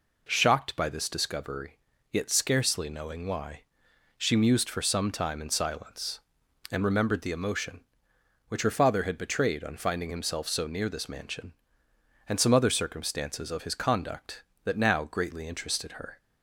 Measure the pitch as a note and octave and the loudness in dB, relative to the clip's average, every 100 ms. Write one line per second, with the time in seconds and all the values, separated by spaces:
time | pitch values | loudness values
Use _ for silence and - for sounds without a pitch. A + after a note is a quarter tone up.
0 | _ _ - - A#2+ C#3 - - D#2 D#2 | _ _ -4 2 4 4 2 -4 -4 -2
1 | - D#2 - D2+ C#2+ C#2 C2+ _ _ _ | -4 -2 -4 -4 -6 -8 -10 _ _ _
2 | _ - - - - C3 A#2+ - D2+ D2+ | _ -2 2 0 4 2 2 0 -4 -6
3 | D#2 D#2+ F2+ F2 C#2+ D2+ _ _ _ _ | -8 -6 -4 -4 -4 -12 _ _ _ _
4 | _ _ - A2+ A2 B2 - - - G2+ | _ _ 4 6 8 6 2 -2 0 2
5 | G2+ - E2+ D2+ D#2 - D#2 D2+ - - | 0 0 -2 -2 -2 0 0 -2 -10 -8
6 | - - _ _ _ _ - G2 G2+ G2+ | -8 -8 _ _ _ _ -6 0 2 2
7 | A2 G2 F2+ E2 G2+ G2+ - - _ _ | 2 0 -2 -4 -2 -2 -4 -10 _ _
8 | _ _ _ _ _ A2 A2+ - C3+ G#2 | _ _ _ _ _ 0 0 6 4 4
9 | F2+ E2+ F#2 - C3 D2+ D2+ D#2+ F#2 F2 | -2 -4 -4 0 2 0 -6 -4 -2 -2
10 | E2+ F2 E2 D#2+ - - D#2 E2+ G#2+ D#2+ | -4 -4 -2 -4 -2 -2 -2 -2 -4 -4
11 | - C#2 C#2 - F#2 - _ _ _ _ | -8 -10 -8 -10 -12 -18 _ _ _ _
12 | _ _ - G#2 A#2+ B2 A#2+ - D#2+ D#2+ | _ _ -4 2 6 6 6 2 -2 -4
13 | D2+ - D2 - E2 E2 E2+ - - A2 | -6 -4 -6 -6 -6 -6 -6 -2 0 0
14 | D#2 - - - _ _ - G2 A2 D#2+ | 0 -10 -12 -18 _ _ -4 2 4 4
15 | D#2 - E2+ D#2+ D#2+ E2+ - - - - | 0 -2 -2 -2 -8 -8 -4 -4 -4 -10
16 | - - _ _ | -12 -14 _ _